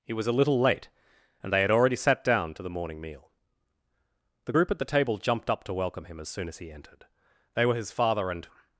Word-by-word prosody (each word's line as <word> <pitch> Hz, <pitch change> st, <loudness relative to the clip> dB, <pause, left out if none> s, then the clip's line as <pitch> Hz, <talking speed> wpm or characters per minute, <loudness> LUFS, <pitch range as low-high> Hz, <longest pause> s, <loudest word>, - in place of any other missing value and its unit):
He 115 Hz, -, -7 dB
was 110 Hz, 0 st, -4 dB
a -, -, +3 dB
little 140 Hz, +1 st, +3 dB
late, 130 Hz, 0 st, +2 dB, 0.5 s
and 95 Hz, -, -8 dB
they 95 Hz, 0 st, +5 dB
had 100 Hz, -, +3 dB
already 125 Hz, +3 st, +5 dB
sat 135 Hz, 0 st, +2 dB
down 105 Hz, -11 st, +2 dB
to 95 Hz, -, -13 dB
the 90 Hz, -, -7 dB
morning 85 Hz, -3 st, -8 dB
meal. 75 Hz, -4 st, -14 dB, 1.2 s
The -, -, -6 dB
group 170 Hz, +5 st, +3 dB
at 205 Hz, -, -1 dB
the -, -, -2 dB
table 140 Hz, -7 st, +1 dB
jumped 115 Hz, +3 st, -1 dB
up -, -, -2 dB
to 95 Hz, -, -6 dB
welcome 90 Hz, -3 st, -4 dB
him 85 Hz, -2 st, -15 dB
as 75 Hz, -, -10 dB
soon 95 Hz, -4 st, -7 dB
as 80 Hz, -, -12 dB
he 85 Hz, -3 st, -13 dB
entered. 75 Hz, -2 st, -20 dB, 0.5 s
They 120 Hz, +1 st, +3 dB
were 120 Hz, -, +3 dB
his 110 Hz, -3 st, -6 dB
father 110 Hz, -5 st, +1 dB
and 85 Hz, -2 st, -8 dB
105 Hz, 240 wpm, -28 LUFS, 85-120 Hz, 1.2 s, they